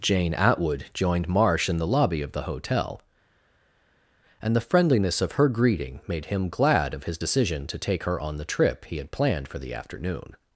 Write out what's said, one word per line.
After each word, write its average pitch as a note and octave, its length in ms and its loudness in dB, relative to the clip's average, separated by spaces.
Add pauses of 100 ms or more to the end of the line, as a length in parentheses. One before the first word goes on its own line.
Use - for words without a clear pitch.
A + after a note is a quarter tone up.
Jane F2+ 320 0
Atwood D#2+ 520 2 (100)
joined F2 340 0
Marsh F#2 400 2
in E2+ 80 0
the E2 80 0
lobby F#2 380 0
of D2 80 -8
the C#2+ 120 -6
hotel, D#2 600 -6 (1400)
and A2+ 160 2
the A#2 120 0
friendliness C3+ 520 4
of F#2 120 0
her D3 180 4
greeting F#2+ 580 0
made E2 180 -4
him F#2+ 220 0
glad F2+ 460 2
of D2 100 -10
his E2+ 140 -4
decision D#2+ 520 0
to E2+ 120 -8
take F#2+ 240 -2
her F2+ 160 0
on D2+ 180 -4
the D2+ 80 -6
trip - 400 0
he D#2+ 120 -8
had C#2+ 120 -8
planned F#2 380 0
for - 100 -10
the B1+ 160 -8
afternoon. - 640 -8 (200)